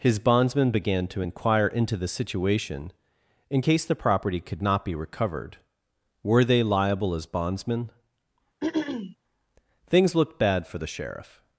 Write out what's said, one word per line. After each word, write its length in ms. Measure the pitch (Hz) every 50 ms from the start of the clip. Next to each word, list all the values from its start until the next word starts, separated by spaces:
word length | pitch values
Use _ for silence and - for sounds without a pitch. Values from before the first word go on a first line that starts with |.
His 160 | - 127 113
bondsmen 540 | 104 - 127 120 123 127 127 - 143 135 127
began 360 | 110 107 85 107 95 92 90 87
to 120 | - 101
inquire 480 | 92 87 - - - 113 110 110 104 101
into 300 | - 117 117 101 113 90
the 100 | 90 87
situation; 840 | - - 120 - - 95 90 98 104 107 - - 76 69 76 87 - _ _ _ _ _ _ _ _ _ _ _
in 120 | 143 135
case 240 | 127 160 160 160 -
the 120 | - 156
property 440 | - - 120 101 95 - 104 90 87
could 220 | - - 101 80
not 240 | 98 104 98 98 -
be 80 | 98 85
recovered, 640 | 76 78 - - - 117 98 80 65 57 - - _ _ _ _ _ _ _ _ _ _ _ _ _
were 220 | - 101 113 123 127
they 180 | 117 123 120
liable 540 | 117 104 101 98 98 98 101 98 107 95 85
as 100 | 80 78
bondsmen? 640 | _ - 90 85 87 95 95 - 123 117 120 120 110 _ _ _ _ _ _ _ _ _ _ _ _ _ _ 285 320 - 320 302 285 269 233 196 180 - _ _ _ _ _ _ _ _ _ _ _ _ _ _ _
Things 260 | 170 180 190 175 -
looked 240 | 165 151 - - _
bad 300 | 110 101 95 92 87 -
for 100 | - 85
the 80 | 80
sheriff. 560 | - - - 78 58 50 - - - - _ _ _ _